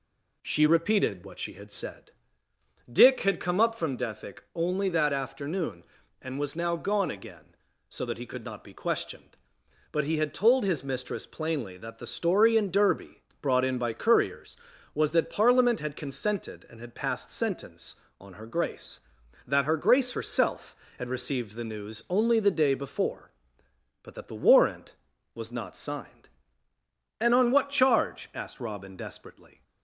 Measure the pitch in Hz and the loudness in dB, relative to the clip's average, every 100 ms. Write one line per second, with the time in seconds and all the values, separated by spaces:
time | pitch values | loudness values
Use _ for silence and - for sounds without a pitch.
0 | _ _ _ _ - - 151 165 170 214 | _ _ _ _ -4 2 4 4 4 2
1 | 131 92 95 90 - 95 101 - 107 - | 2 -2 -12 -10 -10 -10 -4 -4 -4 -8
2 | - _ _ _ _ _ _ _ - 123 | -20 _ _ _ _ _ _ _ -6 6
3 | 254 262 196 - 180 180 226 - 160 123 | 6 6 -2 -2 -2 2 0 0 -4 -2
4 | 120 107 104 - _ 175 175 185 196 160 | -4 -6 -12 -12 _ -4 -2 0 0 0
5 | 151 139 131 - 143 190 139 85 - _ | 0 -2 -4 -8 -6 -4 -4 -6 -20 _
6 | _ _ 131 135 143 165 175 170 147 208 | _ _ -8 -4 -4 -2 -2 -2 0 0
7 | 175 101 104 85 - _ _ _ _ - | 0 -4 -10 -14 -20 _ _ _ _ -6
8 | 120 110 120 123 113 104 - 92 170 151 | -4 -4 -6 -8 -8 -10 -12 -6 -2 -2
9 | - - _ _ _ _ _ _ _ 151 | -4 -10 _ _ _ _ _ _ _ -2
10 | 143 156 151 - 214 262 202 165 135 131 | 0 0 -2 2 4 4 2 -2 -2 -4
11 | - 117 - - 160 156 101 90 110 - | -4 -6 -6 -6 -2 -2 -4 -8 -12 -8
12 | 117 - 170 196 226 220 202 185 202 123 | -8 -2 2 4 4 4 2 2 2 2
13 | 85 - _ _ 139 127 131 127 117 113 | -4 -18 _ _ 0 2 2 0 -2 -2
14 | - 220 101 80 78 - - - - 147 | 4 4 4 -6 -14 -18 -20 -20 -10 -2
15 | 151 165 - - 226 254 240 233 151 - | 2 2 0 2 4 4 2 0 -4 -6
16 | 143 - 208 202 - 87 - 113 120 - | -4 -2 0 -2 -6 -12 -14 -12 -12 -6
17 | - 156 - - 226 185 92 82 - - | -4 -4 -4 -2 -2 -4 -10 -8 -10 -10
18 | _ _ 98 92 113 160 143 - - - | _ _ -14 -12 -6 -2 -2 -4 -8 -8
19 | _ _ - - - 139 135 156 196 277 | _ _ -20 -20 -2 0 2 0 4 4
20 | - - - - 180 90 - - - - | 4 -4 -2 2 0 0 -16 -20 -20 -10
21 | 123 123 - 135 107 107 117 107 104 113 | -6 -2 -2 -2 -4 -6 -6 -6 -6 -10
22 | - 185 233 226 196 156 147 127 135 - | -2 0 2 4 2 4 2 2 -2 -2
23 | 165 - - _ _ _ _ _ _ _ | -2 -2 -18 _ _ _ _ _ _ _
24 | - 107 - 107 156 262 127 90 - _ | -12 -12 -10 0 6 6 6 0 -16 _
25 | _ _ _ 120 113 120 95 - - 143 | _ _ _ -8 -6 -6 -6 -6 -4 -6
26 | - - - _ _ _ _ _ _ _ | -8 -20 -20 _ _ _ _ _ _ _
27 | _ _ 233 247 240 269 - - 262 220 | _ _ 4 4 6 4 2 4 6 6
28 | 98 - - 131 101 - 117 104 95 95 | 2 -6 -12 -8 -8 -6 -6 -4 -8 -8
29 | 107 - 95 - 85 - _ _ | -8 -8 -14 -18 -20 -20 _ _